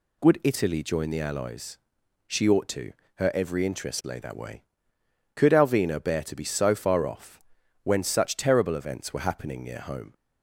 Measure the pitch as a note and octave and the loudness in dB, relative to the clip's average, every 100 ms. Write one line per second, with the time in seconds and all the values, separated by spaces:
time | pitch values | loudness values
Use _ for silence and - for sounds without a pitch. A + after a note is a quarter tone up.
0 | _ _ D3+ E3 C3+ - G2 D#2+ D2 E2 | _ _ 6 6 0 0 -2 -2 -2 -2
1 | D#2+ D#2+ D2+ C#2+ B1 A#1+ - - _ _ | -2 -2 -4 -6 -8 -12 -16 -18 _ _
2 | _ _ _ - G#2+ G2+ - - A1+ - | _ _ _ 0 4 4 2 -10 -12 -16
3 | _ _ F#2 F#2 F2 F2+ F#2+ F#2+ - - | _ _ -2 0 -2 -2 -2 -4 -8 -8
4 | C2 B1 A#1 G#1 A1 G#1+ _ _ _ _ | -8 -10 -10 -12 -12 -14 _ _ _ _
5 | _ _ _ - D3 D#3 C#3 A#2+ F2 D2+ | _ _ _ 2 6 6 6 4 2 -2
6 | F2 D#2+ - - D2+ - G2+ G#2 F#2+ F#2 | -2 -4 -4 -10 -6 0 2 2 2 0
7 | C#2+ A1+ - - - - _ _ - G2 | 0 -6 -18 -20 -20 -20 _ _ 0 0
8 | F#2 - - - C#3 B2+ F2+ D#2 C#2+ A#1+ | 2 0 0 0 4 4 4 -2 -6 -10
9 | - C#2+ D#2 - D2+ B1+ B1 B1 - C2 | -8 -4 -4 -4 -8 -8 -10 -10 -8 -10
10 | G#1 _ _ _ | -12 _ _ _